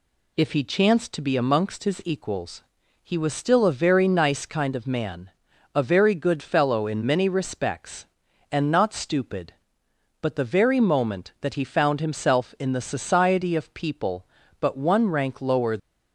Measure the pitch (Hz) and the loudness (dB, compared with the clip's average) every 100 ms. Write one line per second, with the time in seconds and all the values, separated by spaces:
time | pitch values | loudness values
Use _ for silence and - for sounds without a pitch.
0 | _ _ _ - 156 151 131 - 196 226 | _ _ _ -2 0 0 -2 2 4 4
1 | - - 139 131 123 143 190 - 202 185 | 0 -6 -2 0 2 2 0 -4 -4 -4
2 | - 151 - 98 87 - _ _ _ _ | -6 -6 -4 -6 -8 -16 _ _ _ _
3 | _ 170 156 - - 247 202 127 170 185 | _ -2 -2 -4 2 4 4 2 2 4
4 | 190 180 147 139 - 160 139 131 117 123 | 4 4 2 0 -4 -4 -2 -4 -4 -4
5 | 104 85 95 _ _ _ _ 147 123 175 | -4 -10 -16 _ _ _ _ -4 2 4
6 | 214 180 175 160 - 170 139 113 107 107 | 4 2 0 -2 0 0 2 0 -2 -2
7 | 117 160 190 185 180 - 123 82 - - | 0 0 0 -2 -6 -4 -4 -4 -12 -18
8 | - _ _ _ _ 143 147 165 214 - | -20 _ _ _ _ -2 0 2 0 -4
9 | - 147 120 98 85 _ _ _ _ _ | -6 -6 -4 -10 -12 _ _ _ _ _
10 | _ _ 156 147 123 180 240 262 214 143 | _ _ -6 -4 -2 2 2 4 2 2
11 | 113 98 - _ 143 143 135 165 147 147 | 0 -4 -10 _ -6 -6 -2 0 2 0
12 | 156 147 151 127 - - 131 131 - 139 | -4 -2 2 2 0 -6 -4 -4 -4 -8
13 | - 180 180 185 180 160 - - 156 143 | 0 2 4 2 0 -4 -4 -8 -6 -4
14 | 101 90 _ _ _ _ 147 135 147 208 | -6 -6 _ _ _ _ -4 -2 0 2
15 | 220 156 135 - 131 131 117 107 _ _ | 2 0 -2 -4 0 0 0 -4 _ _
16 | _ | _